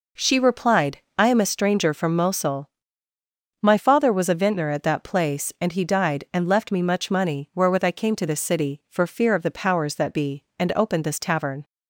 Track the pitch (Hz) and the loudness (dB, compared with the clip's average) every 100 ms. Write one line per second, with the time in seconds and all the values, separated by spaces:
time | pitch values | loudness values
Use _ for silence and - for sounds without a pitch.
0 | _ - - 262 254 240 240 208 143 - | _ -6 0 2 2 2 2 2 0 -6
1 | _ - 226 240 196 - 202 208 160 147 | _ 0 2 4 2 0 0 2 0 0
2 | 165 170 175 190 156 139 143 _ _ _ | -2 0 0 0 -4 -4 -10 _ _ _
3 | _ _ _ _ _ _ 208 208 - 285 | _ _ _ _ _ _ 2 4 4 4
4 | 285 185 180 170 196 196 151 147 160 151 | 4 2 0 0 0 0 -2 -2 -2 -2
5 | - 190 156 143 - - 180 180 170 196 | -2 -2 0 -2 -8 -4 -4 -2 0 0
6 | 180 143 - 180 175 202 - 185 175 180 | 0 -2 -4 -4 0 0 0 -2 0 -2
7 | - 190 185 143 143 185 185 185 180 - | -2 -2 -2 -4 -8 0 2 2 0 -2
8 | 220 220 160 151 - 170 143 143 _ - | -4 -2 -2 -4 -2 -2 -2 -4 _ -4
9 | 175 - 233 190 165 - 196 180 147 - | -4 0 0 2 -2 -4 -2 0 -2 -2
10 | 147 - 143 143 _ - 175 - 220 165 | -2 -2 -4 -6 _ -4 -2 0 0 -2
11 | 151 - - 160 143 135 - _ | -4 -6 -4 -2 -2 -8 -14 _